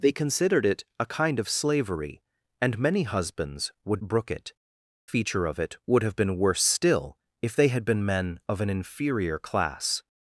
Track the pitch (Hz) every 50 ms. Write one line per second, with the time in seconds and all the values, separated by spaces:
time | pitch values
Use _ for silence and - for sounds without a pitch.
0 | 131 143 143 - 151 143 135 - 175 190 196 151 104 101 95 - - _ _ -
1 | 117 _ - - 156 160 143 113 107 - - - - 147 147 147 123 98 90 78
2 | 76 73 - - _ _ _ _ _ _ _ _ 123 127 117 104 127 151 185 202
3 | 156 104 - 98 85 85 _ - 80 71 69 73 - - _ _ _ 95 107 95
4 | 104 90 110 117 110 - 87 - _ - _ _ _ _ _ _ _ _ _ _
5 | _ - - 120 107 - - 98 87 80 73 - 82 - - - _ - 123 123
6 | 113 107 95 - 104 95 95 90 98 98 90 - - - - - - 175 156 85
7 | - - - _ _ _ _ _ - 113 - - 147 135 123 123 110 120 113 104
8 | 101 101 95 95 92 90 85 - _ - 107 92 107 101 98 95 90 - - -
9 | 143 147 131 110 92 82 78 78 - - - 101 85 76 71 - - - - -
10 | _ _ _ _